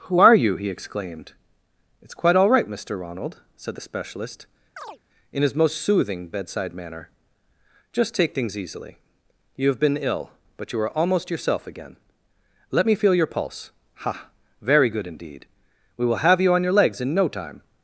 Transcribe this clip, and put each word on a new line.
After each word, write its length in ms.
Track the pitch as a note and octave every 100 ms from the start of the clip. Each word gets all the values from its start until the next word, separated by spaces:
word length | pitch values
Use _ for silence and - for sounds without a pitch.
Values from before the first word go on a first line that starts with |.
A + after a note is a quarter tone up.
"Who 160 | - F3
are 160 | G#3
you?" 200 | A3 A2+
he 160 | F2 G2+
exclaimed. 640 | F2 - G#2 F#2 D#2+ D#2 _ _ _ _ _ _ _
"It's 140 | -
quite 220 | - E3+ F3+
all 120 | G3
right, 200 | B3+ A2+
Mister 280 | G2+ - G2
Ronald," 460 | F2 F2 C3+ - _ _
said 180 | -
the 60 | G2+
specialist, 680 | - G2+ - F#2+ A#2 - - _ _ D#5+ B4 C#4+ _ _ _
in 100 | C#3
his 100 | C#3+
most 280 | B2+ D#3+ -
soothing 480 | - G3+ G#2 F2+ F2
bedside 440 | G2+ F#2 A2 F#2
manner. 360 | F2+ E2+ E2 - _ _ _ _ _ _ _ _
"Just 240 | - A#3
take 200 | - E3
things 220 | C#3+ A#2 G2+
easily. 420 | F2+ - D#2 - _ _ _ _ _ -
You 100 | C3+
have 120 | B2
been 180 | D3+ C#3
ill, 340 | C3+ F2+ C#2 _ _
but 160 | - G#2+
you 80 | A2+
are 180 | G#2+ D3+
almost 320 | F3 F#3 -
yourself 380 | E3 - G2 -
again. 300 | E2 C#2+ - _ _ _ _ _ _ _
Let 160 | C#3+
me 100 | A3+
feel 220 | G#3 G3+
your 160 | F3+ D#3+
pulse 400 | - D2 - - _ _ -
ha, 340 | A#2 - - _ _ _
very 280 | - D3 B2+
good 180 | G#2+ F2+
indeed! 400 | D#2+ E2 C#2 - _ _ _ _ -
We 80 |
will 220 | A#2+ G#2+ E3
have 140 | F3+
you 120 | F#3
on 120 | F3+
your 80 | F3+
legs 280 | G3 D3 G2+
in 140 | B2+
no 140 | E3+ F3
time." 340 | G2+ D#2+ - _ _